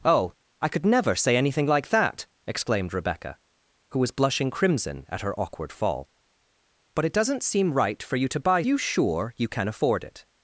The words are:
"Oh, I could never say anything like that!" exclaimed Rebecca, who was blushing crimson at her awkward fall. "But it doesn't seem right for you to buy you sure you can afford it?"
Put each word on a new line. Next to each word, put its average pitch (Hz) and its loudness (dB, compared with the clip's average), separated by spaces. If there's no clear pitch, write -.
"Oh, 120 2
I 156 0
could 156 -2
never 202 4
say 120 2
anything 139 2
like 147 0
that!" - 0
exclaimed 98 -2
Rebecca, 87 -4
who 135 -2
was 127 2
blushing 135 0
crimson 107 0
at 92 -6
her 101 -4
awkward 82 -6
fall. 71 -4
"But 156 0
it 160 -2
doesn't 240 0
seem 190 0
right 110 0
for - -4
you 131 0
to 156 -4
buy 180 2
you 269 0
sure 107 0
you 117 -2
can 101 -2
afford 110 0
it?" - -18